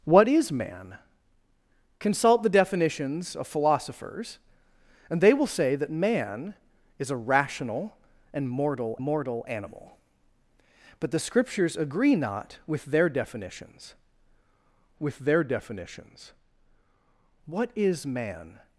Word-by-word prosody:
What 190 +8 +9
is 305 +3 +4
man? - - -7 1.0
Consult 230 +3 +4
the 225 - +4
definitions 175 -5 +1
of - - -7
philosophers, 150 -3 -2 0.7
and 165 +1 -2
they 210 +3 +10
will 285 0 +2
say 135 - +1
that 150 +1 -4
man 195 - -2 0.4
is 140 0 -6
a - - -1
rational 135 - -1 0.4
and 140 -3 -3
mortal 125 -3 -3
mortal 130 -4 -3
animal. 105 -4 -10 1.0
But 160 - -4
the 160 - 0
Scriptures 220 - +1
agree 185 - +3
not 105 -8 -5
with 155 -1 -4
their 155 +5 +3
definitions 105 - -8 1.0
with 145 -1 -5
their 150 +5 +3
definitions. 95 - -9 1.1
What 230 +9 -4
is 185 -9 0
man 105 -11 -8
155 Hz, 110 wpm, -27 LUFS, 135-195 Hz, 1.1 s, they